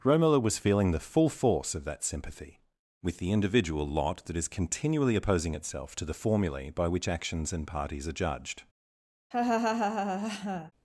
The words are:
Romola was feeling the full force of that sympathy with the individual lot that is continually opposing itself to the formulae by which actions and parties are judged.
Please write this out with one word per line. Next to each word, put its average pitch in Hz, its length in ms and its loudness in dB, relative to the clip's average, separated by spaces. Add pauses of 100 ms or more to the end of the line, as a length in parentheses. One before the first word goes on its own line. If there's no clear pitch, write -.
Romola 151 360 6
was 110 180 2
feeling 101 340 4
the 78 80 0
full 160 300 2
force 92 460 0
of 76 80 -6
that 71 200 -8
sympathy - 560 -8 (440)
with 87 160 -4
the 90 120 -2
individual 95 560 2
lot 76 380 -2
that 85 120 -6
is 82 100 -4
continually 135 680 0
opposing 87 380 2
itself 73 440 -10
to 82 100 -6
the 78 80 -6
formulae 82 560 0
by 85 180 0
which 87 200 0
actions 82 440 -4
and 80 160 -6
parties 73 400 -6
are 78 60 -6
judged. 76 500 -4 (2250)